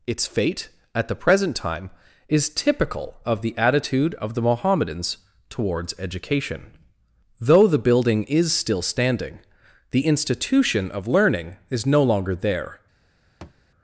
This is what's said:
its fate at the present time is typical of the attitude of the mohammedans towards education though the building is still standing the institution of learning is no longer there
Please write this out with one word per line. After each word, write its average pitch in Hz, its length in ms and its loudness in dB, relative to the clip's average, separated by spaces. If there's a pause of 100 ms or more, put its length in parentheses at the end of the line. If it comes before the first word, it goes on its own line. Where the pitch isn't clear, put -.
its - 200 -4
fate - 420 -4 (260)
at 113 120 0
the 104 80 -4
present 190 400 2
time 85 360 -6 (360)
is 147 220 0
typical - 760 -2
of 113 160 -2
the 117 160 -4
attitude 135 580 0
of 113 180 -6
the 120 80 -2
mohammedans 117 760 0 (320)
towards 87 500 -4
education 92 760 -6 (640)
though 165 280 6
the 156 120 2
building 117 460 2
is 160 280 0
still 95 280 -2
standing 123 580 -2 (520)
the 135 140 0
institution 143 840 0
of 98 160 -6
learning 113 500 0 (120)
is 120 160 -4
no 143 180 4
longer 98 320 0
there 87 460 -4 (1040)